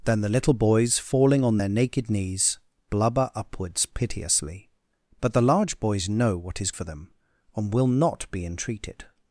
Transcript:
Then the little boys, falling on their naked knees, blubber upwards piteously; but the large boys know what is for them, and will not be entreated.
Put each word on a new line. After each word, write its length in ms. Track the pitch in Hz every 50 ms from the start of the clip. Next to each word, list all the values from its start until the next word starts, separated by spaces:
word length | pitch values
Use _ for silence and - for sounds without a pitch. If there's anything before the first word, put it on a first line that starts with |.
| -
Then 160 | - 113 107
the 80 | 104 104
little 240 | 107 127 - 156 135
boys, 440 | 107 113 107 110 110 120 120 -
falling 460 | - - - - 131 135 139 139 139 131
on 160 | 120 110
their 120 | 104 101 98
naked 400 | 101 117 131 120 - 135 117 113
knees, 500 | 107 101 95 92 92 92 - - - - _ _ _ _ _ _
blubber 420 | 107 101 107 117 120 135 131 - _
upwards 500 | 110 104 - - - 95 87 85 - -
piteously; 840 | - - - 123 117 - - - - - - - 73 87 98 - _ _ _ _ _ _ _ _ _ _ _
but 120 | - 120
the 80 | - 127
large 380 | 117 127 151 196 214 - - -
boys 300 | - 110 104 98 87 95
know 280 | 104 113 123 113 92
what 240 | 87 87 92 - -
is 100 | 101 - -
for 120 | - 87
them, 280 | 82 78 73 82 - _ _ _ _ _ _ _ _ _
and 180 | 110 107 101 104
will 140 | 123 131
not 440 | 127 123 131 160 165 - - - -
be 140 | - 95 87
entreated. 600 | 85 87 82 - - 113 104 - - - - - - _ _ _ _